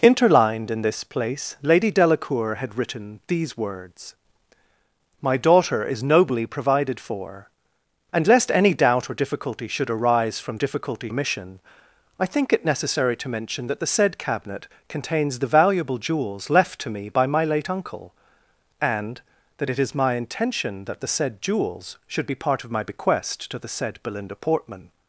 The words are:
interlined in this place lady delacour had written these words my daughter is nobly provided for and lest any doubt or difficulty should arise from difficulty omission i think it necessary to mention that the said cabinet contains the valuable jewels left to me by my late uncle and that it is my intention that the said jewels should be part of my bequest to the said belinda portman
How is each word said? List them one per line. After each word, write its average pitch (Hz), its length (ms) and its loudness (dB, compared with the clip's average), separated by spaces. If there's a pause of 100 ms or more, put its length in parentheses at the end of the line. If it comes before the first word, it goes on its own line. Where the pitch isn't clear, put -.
interlined 117 680 6
in 110 100 -4
this 110 220 -2
place 123 580 -6
lady 170 300 4
delacour 147 640 2
had 107 200 -8
written 107 520 -6
these 165 280 -2
words 95 600 -8 (1040)
my 131 160 0
daughter 160 480 4
is 113 160 -4
nobly 135 460 4
provided 135 520 0
for 98 520 -10 (600)
and 165 160 2
lest 233 220 6
any 185 240 4
doubt 123 380 2
or - 20 -4
difficulty 131 540 -4
should 123 240 -4
arise 117 480 2
from 113 180 -8
difficulty 127 540 -4
omission 104 540 -6 (580)
i 185 80 0
think 285 260 0
it - 120 0
necessary 135 500 0
to 131 140 -10
mention 117 400 -6
that 139 100 -4
the 156 80 -4
said 202 320 2
cabinet 101 480 -6 (220)
contains 147 500 -2
the 131 80 0
valuable 156 520 4
jewels 110 520 -4
left 175 300 4
to - 80 -8
me 104 200 -8
by 131 180 4
my 156 180 0
late 151 260 -2
uncle 175 420 -8 (680)
and 113 400 -2 (380)
that 143 100 -2
it 127 100 -2
is 135 160 0
my 131 200 2
intention 120 680 -6
that 101 160 -10
the 123 80 -8
said 120 340 -4
jewels 101 560 -4 (120)
should 135 180 -6
be 135 80 -4
part 135 300 -2
of 117 80 -10
my 110 100 -2
bequest - 680 -4
to 123 60 -8
the 113 100 -12
said - 340 -6
belinda 101 320 -6
portman 110 560 -4 (180)